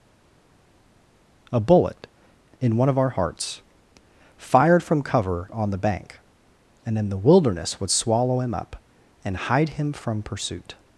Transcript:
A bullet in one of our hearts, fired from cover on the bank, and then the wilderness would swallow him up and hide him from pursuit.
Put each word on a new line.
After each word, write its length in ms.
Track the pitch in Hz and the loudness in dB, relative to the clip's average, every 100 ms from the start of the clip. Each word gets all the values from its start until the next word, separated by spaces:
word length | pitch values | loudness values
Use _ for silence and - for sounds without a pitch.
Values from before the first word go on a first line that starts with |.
| _ _ _ _ _ _ _ _ _ _ _ _ _ _ - | _ _ _ _ _ _ _ _ _ _ _ _ _ _ -4
A 80 | 123 | -2
bullet 480 | 107 175 101 - - _ _ _ _ _ | 4 4 4 -6 -20 _ _ _ _ _
in 180 | 123 110 | 0 2
one 120 | 135 | 2
of 80 | 135 | 2
our 120 | 131 | 0
hearts, 520 | - 82 - - - _ _ _ _ _ _ - _ | 0 -4 -4 -12 -12 _ _ _ _ _ _ -20 _
fired 440 | - 127 151 175 | 2 4 6 4
from 200 | - 156 | 2 -4
cover 460 | 139 131 92 87 90 | 0 0 0 -4 -6
on 180 | 113 104 | -6 -4
the 80 | 95 | -2
bank, 420 | 107 85 - - _ _ _ _ _ _ - | -2 -4 -10 -20 _ _ _ _ _ _ -6
and 120 | 110 | -4
then 120 | 104 | -2
the 80 | 95 | 0
wilderness 640 | 113 190 135 85 80 - | 6 6 4 -2 -8 -8
would 100 | 98 | -4
swallow 500 | - - 113 127 127 | -2 0 0 0 -2
him 140 | 127 | -2
up 240 | 90 - - _ _ _ _ | -6 -8 -16 _ _ _ _
and 140 | 104 92 | -8 -6
hide 320 | - 127 156 | 0 0 0
him 220 | - 147 | -4 -6
from 320 | 143 - 107 | -6 -6 -6
pursuit. 520 | 107 101 - 90 - - _ | -6 -10 -8 -10 -14 -20 _